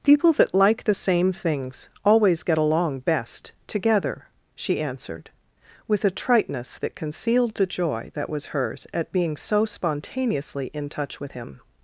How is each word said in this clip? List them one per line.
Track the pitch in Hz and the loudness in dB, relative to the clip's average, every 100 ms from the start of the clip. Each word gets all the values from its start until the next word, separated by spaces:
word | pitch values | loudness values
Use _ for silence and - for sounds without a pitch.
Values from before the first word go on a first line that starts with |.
"People | - 285 339 | 6 6 6
that | 302 185 | 4 4
like | 190 196 226 | 4 4 4
the | - | 0
same | 202 - 175 185 | 0 2 2 2
things | 185 170 147 131 - - _ | 0 -2 -2 -4 -8 -14 _
always | 208 220 208 165 | 4 6 4 2
get | - 160 | 0 2
along | 151 156 170 135 | 2 2 0 -2
best | 160 151 117 - - _ - | 0 0 -2 -12 -14 _ -8
together," | 202 220 214 156 - - _ _ | -2 2 2 0 -6 -14 _ _
she | - - 170 | -10 -4 -2
answered, | 147 131 - 165 - _ _ _ - - - | -2 -6 -8 -10 -12 _ _ _ -20 -20 -2
with | 214 | 0
a | 196 | 0
triteness | 185 - 240 - 135 127 - | -2 2 2 2 -6 -6 -6
that | - | -8
concealed | - 151 - - 240 240 | -6 -8 -4 0 2 0
the | - | -2
joy | 190 - 170 113 - | -2 0 -2 -2 -6
that | - - | -6 -4
was | 147 - | -6 -4
hers | 151 120 120 - | -4 -4 -6 -6
at | 170 165 | -6 -2
being | 185 175 151 | -2 -2 -4
so | - 208 | -2 0
spontaneously | 220 - 170 147 - 262 254 147 - 143 135 | 0 -2 -2 -2 -6 -4 -2 -2 -4 -6 -6
in | 151 143 | -6 -6
touch | - 143 - | -6 -8 -6
with | 143 | -10
him. | 127 120 131 _ _ | -8 -12 -14 _ _